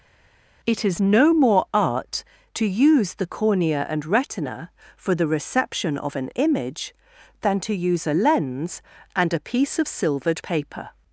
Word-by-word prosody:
It 230 -1 0
is 190 -1 0
no 220 +11 +6
more 245 - +5
art - - 0 0.3
to 225 - -1
use 230 - +4
the 190 - -4
cornea 175 -9 0
and 155 -1 -3
retina 225 - -2 0.2
for 190 - -2
the 170 -2 +1
reception 155 - -1
of 145 +1 -6
an 130 -2 -4
image, 300 - -1 0.5
than 200 -2 +1
to 210 +3 -3
use 175 -2 -1
a 150 - +1
lens 165 - 0 0.3
and 180 -2 +1
a 165 - 0
piece 265 +3 -1
of 315 -2 0
silvered 155 - -2
paper. 155 -5 -5
185 Hz, 150 wpm, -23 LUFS, 160-230 Hz, 0.5 s, no